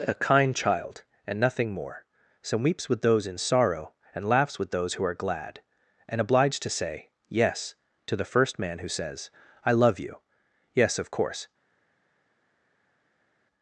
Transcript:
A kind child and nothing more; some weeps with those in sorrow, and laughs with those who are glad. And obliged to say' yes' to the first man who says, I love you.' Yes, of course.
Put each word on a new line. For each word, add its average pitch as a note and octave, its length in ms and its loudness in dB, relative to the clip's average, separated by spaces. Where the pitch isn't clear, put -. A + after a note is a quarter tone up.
A - 80 0
kind C3+ 400 4
child - 480 -2
and G#2 120 -4
nothing A#2+ 320 0
more; D2 340 -8
some A2+ 220 -2
weeps E3 260 -2
with A#2 120 0
those A2 260 2
in F2+ 100 -8
sorrow, F2+ 560 0
and G2 120 -6
laughs C3 320 2
with G2 120 -4
those F2+ 240 -2
who F#2+ 100 -2
are F2 100 0
glad. F2 460 -8
And A2+ 120 -4
obliged B2+ 420 2
to - 80 -6
say' D#2 400 -6
yes' - 460 0
to A2+ 100 -2
the F#2+ 80 -4
first - 340 2
man F2 200 -6
who F2 100 -10
says, D2+ 420 -8
I A#2+ 60 4
love A#2 280 4
you.' - 180 -12
Yes, A#2 240 2
of F#2 120 -8
course. - 380 -4